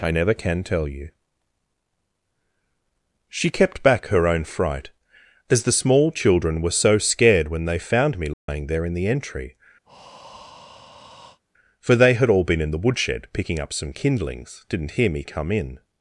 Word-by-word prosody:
I 80 - -1
never 85 +6 +1
can 90 -4 -4
tell 80 -4 -3
you. 70 0 -12 2.2
She - - -1
kept - - 0
back - - +4
her 85 - +2
own 85 -1 0
fright, 70 -2 -5 0.6
as 125 -3 +3
the 125 - 0
small 135 +6 +4
children 80 - +1
were 85 0 0
so 105 - +5
scared 105 -5 +4
when 80 +1 -6
they 85 0 -3
found 125 - 0
me 80 - -6
lying 75 0 -9
there 80 +1 -3
in 85 - -5
the 90 +2 -3
entry, 135 +5 -5 2.2
for 125 - +3
they 125 +1 +7
had 130 +1 +2
all 95 - +4
been 85 -1 -1
in 75 -1 -4
the 80 +2 -6
woodshed 125 0 -1
picking 85 -3 -5
up 70 +1 -8
some 75 -3 -6
kindlings, 115 - -5
didn't 75 -1 -7
hear - - +4
me 70 -1 -6
come - - -8
in. 65 -1 -4
85 Hz, 165 wpm, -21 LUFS, 75-115 Hz, 2.2 s, they